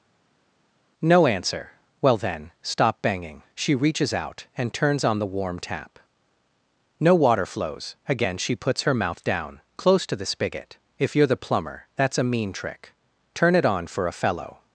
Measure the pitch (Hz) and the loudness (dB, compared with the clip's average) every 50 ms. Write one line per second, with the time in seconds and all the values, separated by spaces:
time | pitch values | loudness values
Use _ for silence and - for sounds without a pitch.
0 | _ _ _ _ _ _ _ _ _ _ _ _ _ _ _ _ _ _ _ _ | _ _ _ _ _ _ _ _ _ _ _ _ _ _ _ _ _ _ _ _
1 | 156 160 170 180 165 131 104 92 90 - - 80 67 - _ _ _ _ _ _ | 4 6 6 8 6 6 4 0 -2 -4 -6 -6 -10 -14 _ _ _ _ _ _
2 | - 135 120 104 - 98 85 78 76 80 _ _ - - - - 127 113 - _ | 4 4 4 4 0 -4 -4 -6 -10 -16 _ _ -12 -10 0 2 2 2 2 _
3 | - 120 98 90 87 78 73 71 _ _ _ - - - 147 120 135 156 151 - | -2 -2 -2 -2 -6 -10 -14 -16 _ _ _ -6 0 0 0 2 2 0 0 0
4 | 156 113 110 90 80 69 - - - _ _ - 123 113 - - 156 147 147 139 | -2 -2 -2 -4 -4 -6 -12 -16 -20 _ _ -6 -6 -6 -2 0 0 0 0 2
5 | - 123 107 104 107 95 95 98 95 92 90 85 - - 92 78 - - _ - | 0 0 0 0 -2 -2 -2 -4 -4 -4 -4 -6 -8 -8 -8 -10 -10 -14 _ -20
6 | _ _ _ _ _ _ _ _ _ _ _ _ _ _ _ _ _ _ _ _ | _ _ _ _ _ _ _ _ _ _ _ _ _ _ _ _ _ _ _ _
7 | 151 165 185 175 143 120 113 101 90 - - 110 90 78 71 - - - - _ | 4 4 4 6 6 4 4 2 0 -4 -4 -6 -6 -6 -6 -10 -14 -16 -16 _
8 | _ - 139 110 117 95 90 90 - - 127 - - 131 123 - - 156 135 117 | _ -4 -2 0 0 -2 -2 -4 -4 -4 -4 -2 -2 -2 -2 0 0 0 0 0
9 | 98 87 85 - _ 123 98 87 80 71 69 - _ _ _ - - 185 190 185 | 0 -2 -4 -4 _ -2 -2 -2 -4 -8 -14 -18 _ _ _ 0 2 4 4 4
10 | - - - 95 98 - - _ 107 90 - - - _ - _ _ _ _ _ | 2 -4 -6 -6 -6 -8 -4 _ -4 -4 -4 -10 -14 _ -20 _ _ _ _ _
11 | 143 123 - 147 147 120 123 - - - 127 101 85 73 67 - - _ _ - | -2 0 4 4 4 4 2 -4 0 -2 -2 -2 -2 -4 -12 -14 -20 _ _ -2
12 | 135 131 - - 127 123 120 117 110 98 90 - - 87 - _ - - _ _ | -2 0 0 -2 -2 0 0 -2 -2 -4 -6 -8 -10 -10 -10 _ -20 -20 _ _
13 | _ _ _ _ _ _ _ - 170 170 180 175 147 123 98 87 85 82 - 101 | _ _ _ _ _ _ _ 2 2 4 4 4 4 2 0 0 -4 -4 -4 -2
14 | 92 85 - - - 107 90 82 69 - - _ _ _ | -2 -2 -2 0 -2 -2 -2 -2 -8 -12 -16 _ _ _